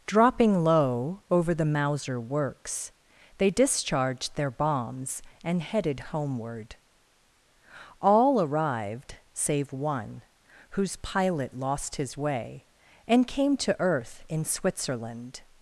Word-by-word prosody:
Dropping 220 Hz, -4 st, +5 dB
low 155 Hz, -, +2 dB
over 175 Hz, -1 st, +4 dB
the 165 Hz, -1 st, 0 dB
Mauser 145 Hz, -4 st, -1 dB
works 135 Hz, +2 st, -4 dB, 0.5 s
they 195 Hz, 0 st, +4 dB
discharged 130 Hz, -, +1 dB
their 145 Hz, -2 st, -2 dB
bombs 130 Hz, -1 st, -3 dB, 0.2 s
and 170 Hz, +1 st, -1 dB
headed 155 Hz, -, -2 dB
homeward. 115 Hz, -7 st, -6 dB, 1.2 s
All 225 Hz, -, +6 dB
arrived, 140 Hz, -, -2 dB, 0.2 s
save 145 Hz, -2 st, 0 dB
one, 135 Hz, -, -5 dB, 0.5 s
whose 195 Hz, -3 st, -2 dB
pilot 180 Hz, -11 st, -2 dB
lost 135 Hz, +2 st, -4 dB
his 140 Hz, -2 st, -6 dB
way 135 Hz, -, -5 dB, 0.4 s
and 240 Hz, +2 st, +6 dB
came 275 Hz, +1 st, +2 dB
to 195 Hz, -8 st, 0 dB
earth 160 Hz, -10 st, -1 dB
in 155 Hz, -1 st, -3 dB
Switzerland. 125 Hz, -8 st, -3 dB
150 Hz, 110 wpm, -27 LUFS, 130-180 Hz, 1.2 s, All